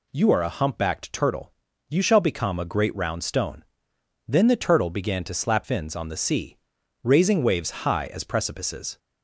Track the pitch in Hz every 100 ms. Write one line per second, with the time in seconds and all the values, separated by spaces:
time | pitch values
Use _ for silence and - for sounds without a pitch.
0 | _ 135 214 101 85 - 139 - 95 85
1 | - - 139 85 - _ _ _ _ 160
2 | - 220 165 - 104 87 87 98 107 95
3 | 85 85 - 139 90 67 _ _ _ _
4 | _ _ - 139 233 247 - 160 87 92
5 | 101 95 87 90 - 107 - 117 78 85
6 | 80 78 - 143 - _ _ _ _ _
7 | 117 143 185 196 120 90 82 - 147 87
8 | 71 - - 110 - 82 - 65 - -
9 | _ _